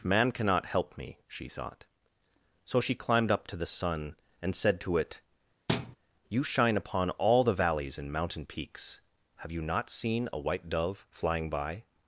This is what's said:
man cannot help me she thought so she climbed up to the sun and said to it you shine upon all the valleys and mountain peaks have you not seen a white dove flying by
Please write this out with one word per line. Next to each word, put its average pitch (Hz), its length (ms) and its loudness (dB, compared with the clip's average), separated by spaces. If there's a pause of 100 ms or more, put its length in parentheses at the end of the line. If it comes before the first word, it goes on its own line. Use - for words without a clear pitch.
man 107 280 2
cannot 98 340 2
help - 320 -2
me - 300 -12
she - 200 -12
thought - 380 -10 (800)
so 127 160 2
she 127 140 0
climbed 117 340 2
up 104 180 2
to 95 100 -8
the 85 100 -2
sun 80 480 -2 (260)
and 90 140 -2
said 95 260 2
to 87 160 0
it - 240 -4 (1080)
you 120 140 0
shine 117 340 2
upon 92 340 0
all 120 320 6
the 117 120 4
valleys 78 440 0
and 71 140 -6
mountain 80 340 -2
peaks - 540 -8 (380)
have 80 160 -10
you 82 80 -2
not 85 260 -2
seen 117 460 0
a 76 60 -4
white 82 280 -2
dove 85 420 -2
flying 80 400 -2
by 76 340 -4 (240)